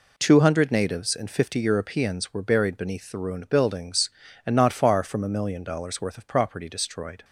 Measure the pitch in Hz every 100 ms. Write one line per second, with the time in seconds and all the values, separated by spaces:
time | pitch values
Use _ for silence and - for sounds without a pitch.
0 | _ _ - 147 156 156 143 110 101 87
1 | 98 - 107 - 127 127 113 104 98 147
2 | 117 90 - 104 98 113 101 87 92 92
3 | - 98 92 90 87 143 123 95 87 92
4 | - _ - - - 120 123 - 123 98
5 | 95 110 98 104 104 90 90 82 87 -
6 | 95 104 - 135 110 92 82 95 - -
7 | 82 87 -